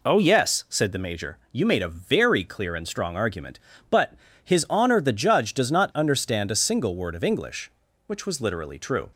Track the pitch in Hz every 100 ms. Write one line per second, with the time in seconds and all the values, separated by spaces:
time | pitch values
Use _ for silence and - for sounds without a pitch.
0 | - 190 170 208 - - - - 104 95
1 | 92 85 69 - _ 120 220 139 90 82
2 | - 170 240 147 180 - 90 85 80 -
3 | 87 87 113 90 67 - _ - _ 220
4 | 143 - _ _ - 180 - 185 247 233
5 | 139 104 170 196 110 - 123 170 196 147
6 | 156 127 - 107 101 107 - 233 117 90
7 | 87 85 156 185 65 - - _ _ _
8 | - 202 - 147 110 87 73 73 - 123
9 | 50